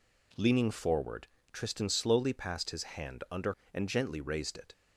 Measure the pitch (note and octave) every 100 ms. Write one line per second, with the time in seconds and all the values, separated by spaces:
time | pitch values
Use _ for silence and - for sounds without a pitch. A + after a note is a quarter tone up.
0 | _ _ _ - A2 B2+ A#2 - E2+ D#2+
1 | A#1+ A1+ - _ _ - A2+ - G2+ -
2 | A#2 A#2 C3 B2 G2 E2+ - E2 - -
3 | C#2+ B1+ - F#2 G2+ - _ - G2 A#2+
4 | A#2+ D#2 C#2+ D#2 D2+ - - - _